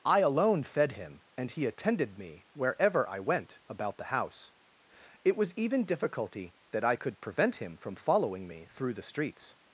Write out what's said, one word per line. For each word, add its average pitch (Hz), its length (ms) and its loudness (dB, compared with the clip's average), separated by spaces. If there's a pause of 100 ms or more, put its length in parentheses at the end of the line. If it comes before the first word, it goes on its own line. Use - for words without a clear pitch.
I 185 180 6
alone 165 420 4
fed 147 300 2
him, 104 300 -12 (140)
and 127 140 -4
he 143 160 -2
attended 131 500 0
me 87 360 -14
wherever 143 540 2
I 95 120 -6
went 104 400 -2 (100)
about 104 300 -6
the 90 60 -10
house. 113 460 -4 (720)
It 196 140 4
was 202 180 0
even 233 300 0
difficulty 110 720 -4 (160)
that 107 120 0
I 120 120 4
could 120 260 -4
prevent 196 360 0
him 85 200 -8
from 95 200 -10
following 104 520 0
me 82 180 -14
through 127 280 -4
the 101 80 -8
streets. - 560 -8 (160)